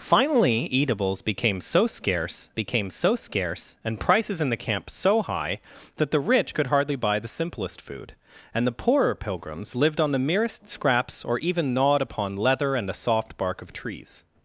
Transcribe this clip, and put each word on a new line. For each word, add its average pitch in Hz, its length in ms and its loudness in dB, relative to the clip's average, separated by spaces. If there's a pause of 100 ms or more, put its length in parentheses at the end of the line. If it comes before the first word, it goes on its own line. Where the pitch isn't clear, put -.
Finally 180 680 4
eatables 104 500 0
became 101 400 0
so 196 240 2
scarce - 680 -4
became 104 380 -2
so 202 240 0
scarce - 680 -4
and 110 160 -4
prices 196 400 0
in 147 80 2
the 117 80 0
camp - 340 -4
so 214 320 2
high 90 380 -4 (380)
that 151 160 0
the 151 80 4
rich 202 340 2
could 139 140 0
hardly 143 260 2
buy 107 240 2
the 110 100 -4
simplest - 540 -4
food, 67 320 -12 (400)
and 117 100 2
the 123 80 2
poorer 220 440 2
pilgrims 87 580 -6
lived 151 260 2
on 151 120 2
the 135 80 0
merest 185 480 -2
scraps - 560 0
or 120 160 0
even 160 340 0
gnawed 139 260 4
upon 101 360 -2
leather 131 400 2
and 104 120 -2
the 92 60 -4
soft - 420 -2
bark 92 240 -2
of 92 120 -14
trees. - 520 -12 (200)